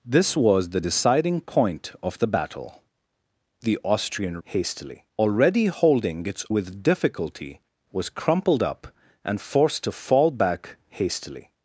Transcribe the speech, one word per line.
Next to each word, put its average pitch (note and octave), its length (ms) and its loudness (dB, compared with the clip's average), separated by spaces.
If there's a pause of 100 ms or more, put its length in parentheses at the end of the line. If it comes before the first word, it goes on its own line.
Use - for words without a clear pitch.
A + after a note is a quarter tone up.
This C#3 300 2
was G2 340 4
the F2+ 120 -2
deciding C#3+ 600 0
point G2 500 0 (100)
of - 180 -6
the A2+ 80 2
battle. D#2 560 -6 (800)
The G#2+ 200 0
Austrian F#2+ 600 -2
hastily, - 600 -6 (140)
already C3 480 2
holding G#2+ 600 2
its G2 240 -8
with G2 340 -2
difficulty, E2 760 -2 (300)
was F#2+ 180 -4
crumpled D#3+ 540 0
up D2 260 -4 (360)
and G2+ 160 -2
forced - 440 2
to G#2+ 80 -2
fall C#3+ 380 2
back G2 460 -2 (140)
hastily. C#2+ 600 -6 (140)